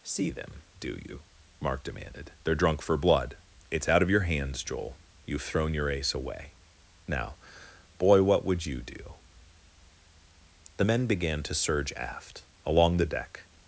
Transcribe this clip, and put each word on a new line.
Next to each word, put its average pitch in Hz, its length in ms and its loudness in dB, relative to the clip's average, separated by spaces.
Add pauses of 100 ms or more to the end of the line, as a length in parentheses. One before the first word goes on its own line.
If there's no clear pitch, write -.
"See - 280 -2
them, - 320 -12 (160)
do 50 280 -8
you?" 67 140 -12 (380)
Mark 67 240 -2
demanded. - 480 -12 (120)
"They're 80 120 2
drunk 78 260 4
for 80 160 0
blood. 71 400 2 (320)
It's - 180 -2
out 85 140 4
of 90 80 2
your 101 120 2
hands, 71 420 -4
Joel. 58 340 -8 (280)
You've 71 180 -4
thrown 78 300 0
your 73 160 0
ace 69 240 -4
away. 64 400 -8 (540)
Now, 58 280 -4 (640)
boy 98 260 8
what 98 200 4
would 90 220 0
you 65 160 -6
do?" - 340 -14 (1600)
The 104 80 4
men 117 220 2
began 82 380 0
to - 100 -6
surge 73 400 -2
aft, - 520 -12 (200)
along 85 320 6
the 85 80 4
deck. - 420 -8 (220)